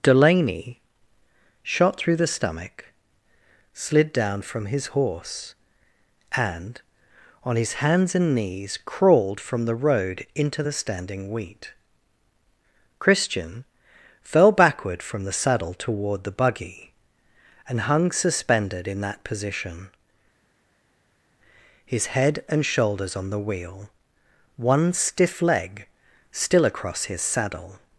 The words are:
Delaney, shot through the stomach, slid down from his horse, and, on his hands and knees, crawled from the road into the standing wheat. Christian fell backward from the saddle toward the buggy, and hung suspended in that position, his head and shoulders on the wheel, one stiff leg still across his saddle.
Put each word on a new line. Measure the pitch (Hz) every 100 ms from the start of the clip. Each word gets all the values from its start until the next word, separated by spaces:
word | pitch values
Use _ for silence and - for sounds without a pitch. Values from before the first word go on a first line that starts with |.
Delaney, | - 131 147 180 135 85 123 120 _ _ _ _ _ _ _ _
shot | - - 180
through | - -
the | 165
stomach, | 170 - 95 80 95 - - _ _ _ _ _ _ _ _
slid | - - 151 156
down | 127 104 101
from | - 117
his | 101 139 -
horse, | 139 127 85 - - - - _ _ _ _ _ _ _
and, | - 107 82 95 120 _ _ _ - - _
on | 127
his | 117 113
hands | - 147 175 185
and | 185 175
knees, | 123 98 92 101 -
crawled | - - 190 147 98 104
from | - 120
the | 117
road | 117 147 123 92 92 -
into | - 147 151
the | 147
standing | 143 - 92 92 98 98
wheat. | 113 92 107 - - _ _ _ _ _ _ _ _ _ _ _ _
Christian | - 196 - 95 82 101 - _ _ - - _
fell | - 156 196
backward | 196 170 - 98 87
from | - 104 98
the |
saddle | - 139 120 85 90
toward | - 104 101 98
the | 98 95
buggy, | 127 110 90 - - _ _ _ _ _ _ _ -
and | 123
hung | 107 147 175
suspended | - 180 - - 117 98 90 95
in | 98
that | 101 - -
position, | 104 101 - 92 85 95 _ _ _ _ _ _ _ _ _ _ _ _ _ _ _ _ _ _ _
his | _ 123 -
head | 131 139 151 -
and | 151
shoulders | 143 - 107 101 95 98
on | 95
the | 104
wheel, | 104 95 87 95 101 _ _ _ _ _ _ -
one | 120 139 170
stiff | 180 - - 175 -
leg | 170 120 87 101 - _ _ _ _
still | - - 180 131
across | - 92 - -
his | 92
saddle. | - 123 104 85 90 101 _